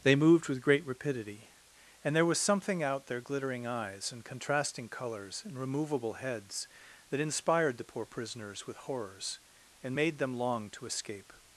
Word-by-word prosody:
They 135 0 +10
moved 160 +2 +8
with 135 -2 -1
great 145 +4 +6
rapidity 120 -6 -5 0.5
and 145 +1 +1
there 165 +1 +7
was 165 -2 +4
something 200 -3 +3
out 135 -1 0
their 120 -1 -4
glittering 130 -1 -3
eyes 110 -4 -3
and 115 -3 -13
contrasting 140 -1 -1
colors 110 - -7
and 135 - -10
removable 135 -3 -2
heads 115 -7 -5 0.4
that 135 - -1
inspired 155 -2 +3
the - - -8
poor 115 -3 -7
prisoners 110 -4 -8
with - - -10
horrors, - - -5 0.4
and 130 +2 -4
made 150 +1 +3
them 135 -4 -1
long 120 -4 -1
to - - -11
escape. 100 -3 -5
130 Hz, 165 wpm, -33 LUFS, 115-145 Hz, 0.5 s, They